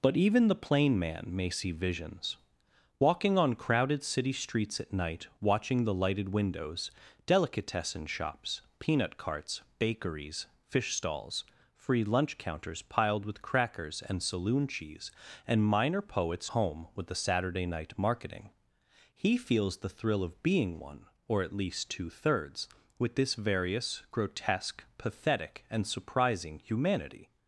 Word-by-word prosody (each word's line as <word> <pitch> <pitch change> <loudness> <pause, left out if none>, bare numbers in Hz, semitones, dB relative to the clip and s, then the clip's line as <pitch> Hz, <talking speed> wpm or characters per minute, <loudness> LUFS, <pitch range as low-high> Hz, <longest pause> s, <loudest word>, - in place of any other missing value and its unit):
But 135 +2 +5
even 215 +7 +7
the 195 - +6
plain 145 - +4
man 85 -2 -3
may 90 0 -2
see 90 +1 -2
visions. 85 -1 -3 0.6
Walking 180 +7 +5
on 150 -9 +6
crowded 125 +6 +2
city 135 -2 +1
streets 115 -6 -2
at - - -8
night, 85 -3 -3
watching 110 +4 +3
the 105 -3 +1
lighted 95 +1 0
windows, 95 -5 -2 0.4
delicatessen 75 - +1
shops, - - -4 0.2
peanut - - +1
carts, - - -5 0.2
bakeries, 80 -9 -2 0.2
fish - - +1
stalls, - - -3 0.3
free 120 -4 +2
lunch 140 +8 +2
counters 80 +2 -7
piled 105 0 +2
with 105 -1 -8
crackers 85 - 0
and 95 -2 -4
saloon 110 +11 +1
cheese, 80 - -8 0.3
and 110 -2 +4
minor 140 - +4
poets 85 - -2
home 85 -8 -1
with - - -7
the - - -7
Saturday 90 0 +1
night 80 -3 -6
marketing, - - -2 0.6
he 225 +6 +3
feels 105 - +1
the 95 0 -6
thrill 105 0 0
of 90 0 -7
being 155 - +2
one, 70 0 -15 0.2
or - - +2
at - - -7
least 95 -4 -3
two - - -4
thirds, - - -1 0.3
with 120 -1 0
this 135 0 +3
various, 105 +1 0
grotesque, - - -2
pathetic, - - -2
and 110 -2 -1
surprising 105 -8 0
humanity. - - -1
105 Hz, 140 wpm, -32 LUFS, 90-130 Hz, 0.6 s, even